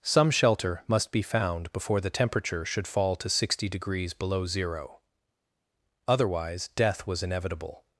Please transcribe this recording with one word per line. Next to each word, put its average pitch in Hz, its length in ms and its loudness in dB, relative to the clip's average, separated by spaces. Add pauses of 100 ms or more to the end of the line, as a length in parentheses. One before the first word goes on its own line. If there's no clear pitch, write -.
Some 156 280 6
shelter 104 560 2
must 110 240 2
be 107 120 2
found 87 500 -2
before 101 280 0
the 95 100 -2
temperature 95 560 0
should - 220 -4
fall 95 280 0
to - 140 -8
sixty - 380 -2
degrees 92 460 -4
below 95 320 -2
zero. 85 540 -6 (1080)
Otherwise 90 600 0
death - 360 2
was 90 160 -2
inevitable. 90 640 -6 (140)